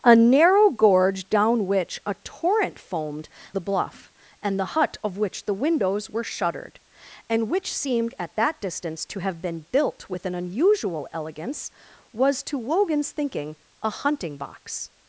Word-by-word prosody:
A 235 -1 +11
narrow 330 - +8
gorge 190 -4 +4
down 215 0 +3
which 195 -2 -1
a 205 - -1
torrent 385 +4 0
foamed 155 -3 -6 0.2
the 195 - -2
bluff, 195 +2 -4 0.3
and 195 -1 -1
the 195 +11 -2
hut 315 -1 +2
of 200 -3 -4
which 210 -3 -3
the 205 - 0
windows 210 - 0
were 230 +2 -2
shuttered, - - -4 0.5
and 225 -1 0
which 380 +1 -1
seemed 235 -4 -1
at 175 -2 -7
that 265 +9 +1
distance 170 -4 -5
to 195 - -7
have 175 -3 -4
been 165 -4 -6
built 280 +3 0
with 180 -1 -6
an 180 - -4
unusual 180 - +1
elegance, 160 - -6 0.4
was 265 +4 +2
to 280 -1 -4
Wogan's 300 - +1
thinking 205 - -5 0.3
a 220 - 0
hunting 215 - -3
box. 140 - -8
210 Hz, 160 wpm, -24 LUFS, 180-280 Hz, 0.5 s, A